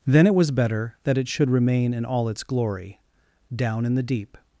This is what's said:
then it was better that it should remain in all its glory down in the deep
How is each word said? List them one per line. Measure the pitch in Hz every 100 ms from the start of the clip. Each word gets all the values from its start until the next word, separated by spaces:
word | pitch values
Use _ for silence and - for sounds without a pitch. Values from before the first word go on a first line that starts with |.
then | - 147 190
it |
was | 185 160
better | 127 117 110 113 -
that | - 131
it | 131
should | - 139
remain | 127 123 123 120
in | 120
all | 117 127 113
its | 107
glory | - 127 113 95 92 - _ _ _ _ _
down | 120 120 113
in | 120
the | 127
deep | 127 120 101 - _ _